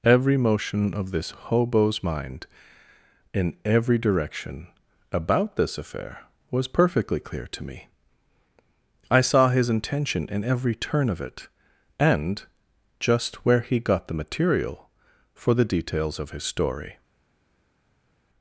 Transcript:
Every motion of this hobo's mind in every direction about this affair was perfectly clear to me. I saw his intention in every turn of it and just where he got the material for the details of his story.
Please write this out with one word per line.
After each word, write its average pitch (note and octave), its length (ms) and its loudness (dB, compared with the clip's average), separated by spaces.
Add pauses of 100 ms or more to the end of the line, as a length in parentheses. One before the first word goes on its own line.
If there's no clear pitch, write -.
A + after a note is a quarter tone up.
Every B2+ 320 6
motion G#2 600 0
of F#2+ 160 -4
this E2 180 -4
hobo's A2+ 720 0
mind C#2+ 460 -6 (880)
in F2 280 0
every A#2 360 2
direction D#2+ 680 -2 (440)
about G#2+ 460 -2
this - 200 0
affair - 460 -12 (260)
was B2+ 180 -2
perfectly A#2 520 0
clear B1+ 260 -8
to - 180 -12
me. C2+ 240 -12 (1200)
I B2+ 100 6
saw C3 280 4
his B2 200 2
intention A#2 580 -2
in G2+ 160 -4
every B2 300 -2
turn C#3+ 340 -2
of F2 140 -2
it - 260 -12 (520)
and G2+ 440 2 (540)
just - 460 0
where B2 160 4
he B2 180 -2
got G#2 300 0
the - 60 -4
material D#2+ 760 -2 (460)
for - 180 0
the A#2 140 4
details D#2 520 -2
of C#2+ 120 -8
his D2 140 -10
story. D2 520 -4 (1400)